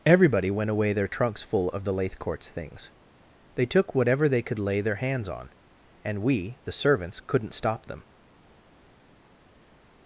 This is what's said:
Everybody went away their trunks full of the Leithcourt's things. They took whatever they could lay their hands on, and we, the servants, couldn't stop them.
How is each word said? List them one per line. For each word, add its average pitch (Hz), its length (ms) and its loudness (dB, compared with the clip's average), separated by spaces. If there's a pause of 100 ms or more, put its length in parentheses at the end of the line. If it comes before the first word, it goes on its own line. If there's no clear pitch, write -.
Everybody 151 440 6
went 104 220 0
away 104 220 2
their 101 160 0
trunks 120 340 -2
full 92 280 0
of 98 140 -6
the 98 80 0
Leithcourt's 92 560 -4
things. - 420 -12 (640)
They 127 120 0
took - 280 2
whatever 135 360 4
they 127 100 2
could 113 180 -6
lay 101 220 0
their 104 160 -2
hands 123 320 -4
on, 64 220 -10 (520)
and 107 200 -4
we, 113 420 0
the 90 80 -8
servants, 107 480 0
couldn't - 320 -2
stop 113 320 -4
them. - 200 -14 (2000)